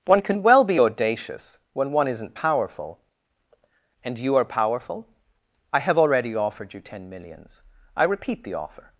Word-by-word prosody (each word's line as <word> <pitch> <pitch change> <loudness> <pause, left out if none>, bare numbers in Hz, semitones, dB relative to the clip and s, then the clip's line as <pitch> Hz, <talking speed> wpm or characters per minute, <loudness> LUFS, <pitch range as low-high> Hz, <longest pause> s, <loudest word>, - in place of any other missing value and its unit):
"One 195 +2 +6
can 200 0 -3
well 250 +5 +8
be 190 -8 +2
audacious 110 0 -1 0.2
when 135 +1 -3
one 150 -1 +1
isn't 110 -4 -8
powerful." 160 -1 -3 1.0
"And 125 -1 -8
you 135 +3 -1
are 130 - +4
powerful?" 120 - -4 0.6
"I - - +2
have 175 -3 0
already 130 -7 +2
offered 105 -1 -5
you 100 - -14
ten 95 -2 -16
millions; 85 -4 -19 0.3
I - - +3
repeat 220 +4 -4
the - - -10
offer." - - -11
130 Hz, 160 wpm, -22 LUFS, -, 1.0 s, well